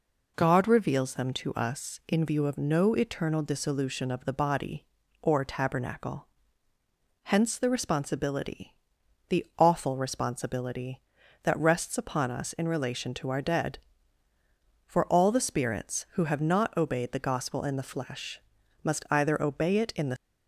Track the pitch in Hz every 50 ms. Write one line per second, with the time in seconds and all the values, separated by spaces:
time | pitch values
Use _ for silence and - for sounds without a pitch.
0 | _ _ _ _ _ _ _ - 175 165 170 185 190 220 233 233 202 165 135 135
1 | 131 131 - - 127 131 127 - - 131 - - 117 117 139 - - - - -
2 | _ - 170 160 160 147 156 151 147 143 143 - 143 143 156 165 185 214 226 -
3 | 156 - - - 165 160 156 156 147 139 143 - - 151 143 135 139 131 - -
4 | 135 127 127 127 - - 131 - 147 143 143 127 - - 147 151 _ _ _ _
5 | _ _ _ _ - 165 151 135 135 - - - 135 135 - 135 123 - - -
6 | - 127 143 143 - _ _ _ _ _ _ _ _ _ _ _ _ _ _ _
7 | _ _ _ _ _ - - 196 226 - - - - 247 254 - - - 170 143
8 | 139 - 156 143 147 143 139 139 - - - - - - _ _ _ _ _ _
9 | _ _ _ _ _ _ 185 170 - _ _ - 165 170 170 - - 139 131 131
10 | 131 131 - - 123 123 123 - - 120 - 127 123 127 123 127 123 131 131 _
11 | _ _ _ _ _ - - _ - 170 - - 151 160 165 170 - - - -
12 | - - - 160 135 123 123 135 151 - - - 165 165 165 156 135 123 127 -
13 | - 127 123 - - 135 131 139 135 165 170 156 - 131 - - _ _ _ _
14 | _ _ _ _ _ _ _ _ _ _ _ _ _ _ _ _ _ _ - 180
15 | - - 165 175 180 202 220 254 - - _ 165 131 117 107 92 - - - -
16 | - _ - - 170 147 156 139 156 156 180 196 226 - - 170 160 139 139 123
17 | 120 - - 131 - 143 131 127 - - - 139 - 143 139 135 131 - - 143
18 | 123 - - - - - - - _ _ _ _ _ _ _ _ - 165 151 -
19 | - - 147 147 147 151 151 - 151 147 139 - 160 170 196 208 233 226 - -
20 | 151 131 127 - _ _ _ _ _